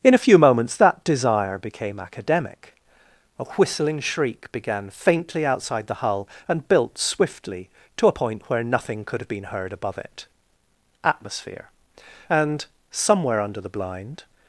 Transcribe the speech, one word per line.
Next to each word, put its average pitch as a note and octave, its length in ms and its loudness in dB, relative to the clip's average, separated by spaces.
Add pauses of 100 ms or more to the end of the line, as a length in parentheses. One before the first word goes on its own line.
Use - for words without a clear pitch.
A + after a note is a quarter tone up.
In B3+ 120 8
a - 100 0
few G3+ 140 10
moments B2 380 6
that - 260 4
desire G#2+ 560 0
became G2+ 400 -10
academic. A#2+ 720 -6 (680)
A B2+ 40 -8
whistling D#3 560 0
shriek - 520 -4
began G#2 380 -6
faintly E3 560 0
outside B2 400 -2
the A2 160 -6
hull G2+ 260 -2 (220)
and E3 180 -4
built C3+ 320 2
swiftly - 680 -4 (300)
to A#3 80 4
a F#3+ 60 6
point A2 360 -4
where A#2 160 -2
nothing A#2 420 -2
could A#2 160 -6
have - 80 -12
been G2+ 240 -8
heard F#2+ 200 -6
above G2 260 -6
it. - 280 -16 (760)
Atmosphere. - 680 -4 (600)
And D3+ 360 -2 (240)
somewhere C#3 520 0
under G2+ 200 -6
the F#2+ 80 -12
blind F#2+ 540 -10 (260)